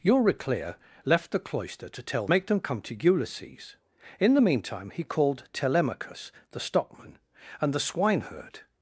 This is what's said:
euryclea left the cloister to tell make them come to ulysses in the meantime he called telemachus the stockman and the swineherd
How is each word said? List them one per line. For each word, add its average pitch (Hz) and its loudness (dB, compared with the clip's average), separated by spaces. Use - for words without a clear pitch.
euryclea 165 2
left 156 2
the 190 -2
cloister - -8
to - -14
tell 107 -4
make 185 4
them 208 2
come 120 -4
to 107 -10
ulysses - -2
in 240 4
the 285 6
meantime 117 0
he 165 -8
called 143 0
telemachus - -2
the - -12
stockman - -6
and 143 2
the 143 -2
swineherd 160 -2